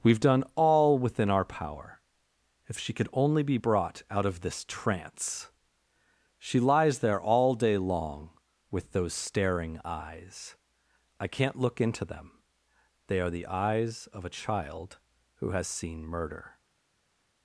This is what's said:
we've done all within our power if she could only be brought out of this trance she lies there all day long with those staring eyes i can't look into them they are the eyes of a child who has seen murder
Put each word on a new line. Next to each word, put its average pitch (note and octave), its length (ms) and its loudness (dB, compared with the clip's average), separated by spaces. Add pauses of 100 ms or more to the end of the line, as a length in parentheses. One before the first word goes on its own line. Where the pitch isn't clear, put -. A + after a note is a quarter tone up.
we've A#2 160 6
done C3 240 4 (120)
all D#3 420 6
within A2+ 320 0
our G2 160 4
power - 560 -12 (680)
if - 120 -10
she - 140 -6
could - 200 -2
only D3 300 2
be C#3 140 2
brought G#2 540 0
out G2+ 160 -2
of F2 160 -2
this F2+ 220 -6
trance - 880 -6 (880)
she - 220 0
lies C#3 400 4
there G#2 220 2
all B2 340 4
day A2 220 2
long D#2+ 540 -2 (400)
with - 220 -4
those F2 200 0
staring F2 680 -2
eyes E2 760 -12 (600)
i G2 80 -6
can't C3+ 300 -2
look B2+ 240 -2
into A2+ 240 0
them D#2+ 380 -14 (680)
they F#2+ 100 0
are F2 120 0
the F2 160 -6
eyes A2 600 -2
of F#2 180 -14
a F2 40 -8
child E2+ 680 -6 (360)
who - 160 -4
has F2+ 160 -2
seen E2 380 -8
murder E2 500 -8 (880)